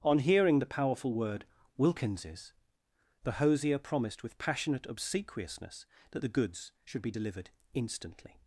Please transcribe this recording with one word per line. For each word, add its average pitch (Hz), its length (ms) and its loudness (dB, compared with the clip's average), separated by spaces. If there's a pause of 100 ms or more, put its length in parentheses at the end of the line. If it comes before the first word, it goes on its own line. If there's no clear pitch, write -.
On 147 140 6
hearing 170 400 6
the 135 160 0
powerful 135 400 0
word 107 320 -2 (320)
"Wilkins's," 104 760 0 (720)
the 131 100 -4
hosier 147 440 4
promised 131 460 -2
with - 160 -12
passionate 143 480 -2
obsequiousness - 960 -8 (240)
that - 140 -6
the 131 80 -4
goods 104 420 -2 (140)
should - 160 -8
be 113 100 -4
delivered 107 400 -8 (240)
instantly. - 640 -8 (100)